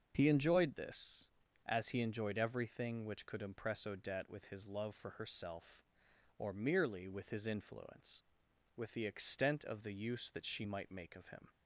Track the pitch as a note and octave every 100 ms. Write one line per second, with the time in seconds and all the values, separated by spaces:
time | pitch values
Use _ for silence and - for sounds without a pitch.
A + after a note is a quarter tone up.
0 | _ - C#3+ D3 D3 F3 E3 - - -
1 | - - - _ _ _ - A2+ - B2
2 | A2+ A2 G#2 G2+ A2+ B2 A#2 - A#2+ A#2
3 | G#2+ G#2 - G#2+ G2+ F#2+ A2 G#2 G#2+ G2
4 | G2 F#2+ - G#2 - G2 G#2 G2+ G#2+ -
5 | G2+ - A2 - F2 E2+ - - _ _
6 | _ _ _ _ A2 G2 A#2+ F#3+ C#3+ F#2+
7 | F#2+ G2 - G#2+ G#2+ G#2 - - G1+ -
8 | - - _ _ _ _ _ - A2 A#2+
9 | G#2+ - - - C3+ D3+ - A2 G#2+ G2
10 | A2 A#2+ - - - - G#2+ G2+ - F#2
11 | E2+ F#2 - - - _